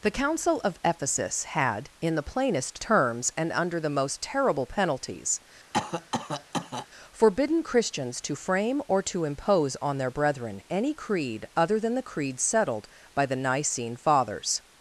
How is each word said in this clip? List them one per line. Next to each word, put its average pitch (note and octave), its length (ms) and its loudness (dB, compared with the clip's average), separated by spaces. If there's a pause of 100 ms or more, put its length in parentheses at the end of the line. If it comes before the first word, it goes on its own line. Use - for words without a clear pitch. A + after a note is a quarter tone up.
The G#3 100 2
Council D#4 500 0
of F#3+ 220 -2
Ephesus C#3 600 0
had, A#2+ 480 0 (100)
in E3 140 0
the D3 80 0
plainest B3+ 580 -2
terms, B2 580 2
and D#3+ 140 -2
under E3+ 300 -2
the D#3 80 0
most C#3 320 0
terrible F#3+ 440 2
penalties, - 760 -2 (1700)
forbidden C#4 500 4
Christians C#3+ 600 -2
to D3 120 -4
frame G#3+ 540 0
or F#3+ 160 2
to E3+ 220 -2
impose D3 560 2
on C#3 160 -2
their C3 140 -2
brethren B2+ 600 0
any A#3+ 240 0
creed C3+ 640 -4
other F3+ 240 2
than A3+ 140 0
the B3+ 140 -4
creed C3+ 300 -4
settled D3+ 480 0 (260)
by C#3 140 2
the C3 100 0
Nicene C3 600 -2
Fathers. B2 680 2 (180)